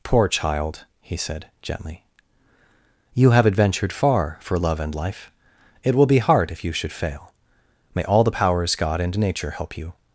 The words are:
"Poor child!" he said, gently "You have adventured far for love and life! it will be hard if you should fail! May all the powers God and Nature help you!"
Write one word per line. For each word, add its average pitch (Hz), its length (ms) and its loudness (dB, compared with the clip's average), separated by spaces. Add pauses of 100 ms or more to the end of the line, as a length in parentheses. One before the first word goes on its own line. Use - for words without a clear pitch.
"Poor 113 240 4
child!" 78 580 -4 (160)
he - 160 -8
said, 80 300 -8 (140)
gently 82 420 -10 (1080)
"You 127 180 6
have 117 140 6
adventured 101 480 2
far 95 480 0
for 90 180 -2
love 82 220 0
and 76 140 -4
life! 80 360 -8 (540)
it 131 120 0
will 139 100 6
be 131 140 4
hard 110 320 2
if - 120 -12
you 85 80 -4
should - 200 -6
fail! - 420 -8 (600)
May 90 100 -2
all 107 200 4
the 110 80 2
powers 90 460 0
God 82 240 -2
and 87 180 -2
Nature 92 340 -2
help - 240 -10
you!" 82 180 -10 (200)